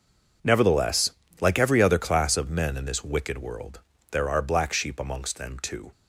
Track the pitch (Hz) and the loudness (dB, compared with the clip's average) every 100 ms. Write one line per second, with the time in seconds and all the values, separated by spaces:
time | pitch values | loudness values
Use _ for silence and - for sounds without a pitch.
0 | _ _ _ _ - 117 107 76 60 - | _ _ _ _ 2 6 6 4 2 0
1 | - _ _ - 95 95 127 131 98 85 | -2 _ _ 0 0 2 4 6 6 4
2 | - 82 76 - 69 82 78 67 67 65 | 2 0 2 -2 -2 -2 -2 -4 -6 -6
3 | - 73 71 67 60 58 58 - _ _ | -4 -4 -4 -8 -8 -10 -12 -16 _ _
4 | _ 73 71 76 69 82 80 - 71 67 | _ -2 0 0 2 0 0 -4 -6 -8
5 | 67 65 69 - 62 64 - - 50 _ | -8 -6 -8 -10 -10 -10 -10 -10 -12 _